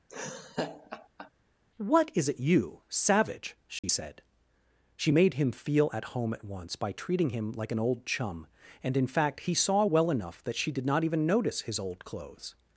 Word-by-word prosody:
'What! 315 +9 +3
is 170 -7 +1
it 145 - -1
you, 160 +8 +2
savage?' 210 +2 +2
she - - -5
said. - - -1 0.8
She 155 - +2
made 175 +6 +6
him 140 -5 +1
feel 150 +4 +2
at 110 +3 -7
home 115 -2 -1
at - - -15
once 95 -4 -9
by 105 -3 -4
treating 180 - -1
him 110 -2 -4
like 110 -1 -7
an 115 - -2
old 120 +2 -1
chum, 90 -11 -3 0.3
and, 130 +1 -2
in 130 -1 +3
fact, 145 +1 0
he 175 - -1
saw 200 +5 +4
well 165 -4 +4
enough 95 - -3
that 120 -2 -5
she 155 - 0
did 135 -2 -4
not 145 +4 +2
even 160 -1 +1
notice 220 +8 +2
his 110 -2 -3
old 95 -3 -8
clothes. - - -11
140 Hz, 180 wpm, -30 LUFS, 115-165 Hz, 0.8 s, made